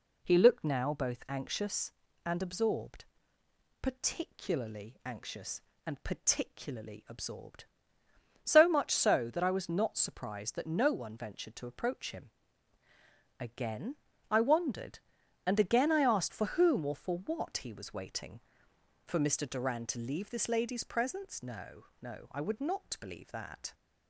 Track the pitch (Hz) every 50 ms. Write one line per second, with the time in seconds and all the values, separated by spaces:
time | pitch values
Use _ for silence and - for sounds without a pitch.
0 | _ _ _ _ _ - 175 175 196 247 - - - 156 139 127 123 139 123 -
1 | 139 127 120 - - - 139 135 131 - - - 208 202 - - - - _ _
2 | _ _ _ _ _ 175 175 175 190 180 180 - 226 220 170 117 113 117 - -
3 | - - _ _ _ _ _ _ _ _ _ _ _ _ _ _ - 262 254 _
4 | - - - - 320 _ _ - - - 175 139 117 110 107 107 101 113 127 -
5 | _ 123 120 101 - - - 107 92 - - - _ _ _ _ _ 165 143 -
6 | _ - 175 - _ - - - - - _ - - - 131 113 110 110 104 -
7 | _ - 117 - - - 107 98 110 107 - - - _ _ _ _ _ _ _
8 | _ _ _ - _ _ _ _ _ - - 311 330 349 330 294 - - - -
9 | - 220 185 139 120 120 123 170 175 185 185 190 180 - 170 180 220 - - -
10 | - - - - - 113 104 101 104 - - - - 160 160 185 254 302 269 147
11 | 120 110 107 113 120 107 98 - - 147 - - - 120 - - - 240 262 _
12 | - - - - - - _ _ _ _ _ _ _ _ _ _ _ _ _ _
13 | _ - _ _ _ _ _ _ 123 117 _ - 123 113 110 113 156 240 302 _
14 | _ _ _ _ _ _ 214 220 233 254 302 349 359 311 - - - - - -
15 | _ _ _ _ _ _ _ _ _ 185 202 196 208 - 233 240 277 320 320 302
16 | 285 254 220 190 - - - - 214 - - - 359 349 285 185 151 143 147 -
17 | - - 175 175 196 - 330 330 - - - - - 123 107 - - - - 101
18 | 98 98 - - - 73 90 113 _ _ _ _ _ _ _ _ _ _ _ _
19 | _ - - 165 143 147 - - 147 123 - 131 123 131 120 117 117 - - 120
20 | 117 120 139 170 202 - - 233 - - 233 226 240 233 247 240 - _ - 233
21 | 240 269 - 392 392 - - - - 123 117 98 85 - 73 82 - - _ _
22 | - 123 107 98 - - - 139 151 185 220 - 277 311 381 - _ _ - -
23 | - 98 90 90 95 - - 113 101 78 - - - - - _ _ _ _ _
24 | _